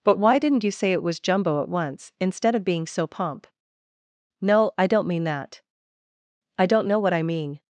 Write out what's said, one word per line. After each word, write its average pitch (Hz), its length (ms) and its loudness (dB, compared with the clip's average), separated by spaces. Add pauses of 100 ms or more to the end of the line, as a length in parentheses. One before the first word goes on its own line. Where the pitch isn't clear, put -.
But 202 160 4
why 226 200 4
didn't 285 240 2
you 202 80 0
say 196 200 -2
it 165 120 0
was 165 160 -2
Jumbo 180 420 0
at 139 80 -4
once, 160 500 -6
instead 226 360 -2
of 214 80 -2
being 170 220 -2
so 160 220 -4
pomp 151 400 -8 (920)
no, 208 360 2
I 190 100 2
don't 202 200 2
mean 170 180 -2
that. 147 360 -8 (960)
I 190 80 4
don't 202 220 2
know 208 120 0
what 196 140 0
I 170 80 0
mean." 160 400 -4 (180)